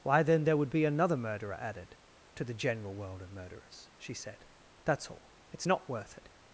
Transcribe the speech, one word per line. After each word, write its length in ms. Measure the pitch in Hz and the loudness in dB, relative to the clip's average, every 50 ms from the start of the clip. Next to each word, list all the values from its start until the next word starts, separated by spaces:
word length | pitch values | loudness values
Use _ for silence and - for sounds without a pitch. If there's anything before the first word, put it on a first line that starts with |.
| _ | _
"Why 200 | 139 139 156 160 | 4 4 6 6
then 200 | 143 165 160 151 | 6 6 6 6
there 140 | 156 156 | 4 4
would 120 | 147 147 127 | 4 4 2
be 160 | 139 160 156 | 4 4 4
another 320 | 151 147 147 175 185 160 | 4 4 4 4 2 2
murderer 360 | 127 117 110 107 104 110 101 95 | 0 0 -4 -4 -4 -4 -6 -6
added 420 | - 123 113 101 92 90 - - - - - - - - - - | -6 -6 -8 -8 -8 -12 -14 -18 -20 -20 -20 -20 -20 -20 -20 -10
to 80 | - 135 | -8 -6
the 100 | 120 117 | -6 -6
general 420 | 107 - 131 113 113 104 98 98 | -2 0 0 0 -2 -6 -8 -8
world 260 | 101 101 95 95 92 | -8 -8 -10 -10 -12
of 100 | 92 92 | -12 -12
murderers!" 580 | 98 98 90 90 90 - - - - - - - - | -12 -12 -12 -12 -14 -16 -18 -18 -20 -20 -20 -20 -20
she 160 | - - - 127 | -16 -12 -10 -10
said 340 | - - - - - - - - - - - - - - | -10 -10 -12 -14 -16 -20 -20 -20 -20 -20 -20 -20 -4 0
"That's 260 | - 147 - - - | 0 0 0 -2 -14
all! 260 | - - - - - - - - | -14 -16 -18 -20 -20 -20 -18 -18
It's 160 | - - - | -14 -6 0
not 240 | 175 185 - - - | 0 0 0 0 -8
worth 280 | 127 110 95 - - | -8 -8 -8 -12 -18
it!" 140 | - - - - - - - | -20 -20 -20 -20 -20 -20 -20